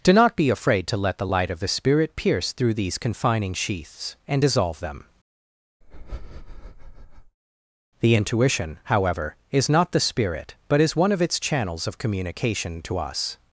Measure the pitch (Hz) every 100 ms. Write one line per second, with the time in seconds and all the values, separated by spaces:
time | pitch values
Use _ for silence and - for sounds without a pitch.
0 | - 196 233 - 143 104 - 104 85 110
1 | 98 - 95 92 90 82 95 - 131 147
2 | 160 - 202 127 - - 123 110 95 -
3 | 117 101 127 113 95 90 - 90 73 -
4 | - - - 139 139 127 87 80 80 71
5 | - _ _ _ _ _ _ _ - -
6 | - - - - - - - - - -
7 | - - - _ _ _ _ _ _ _
8 | 117 113 104 110 131 - 80 76 - 110
9 | 92 85 76 - _ 139 127 151 - 156
10 | - - 98 78 - - _ 143 156 151
11 | 190 196 170 - - 147 98 82 - -
12 | 113 98 90 - 123 104 90 82 - 90
13 | 71 - - - _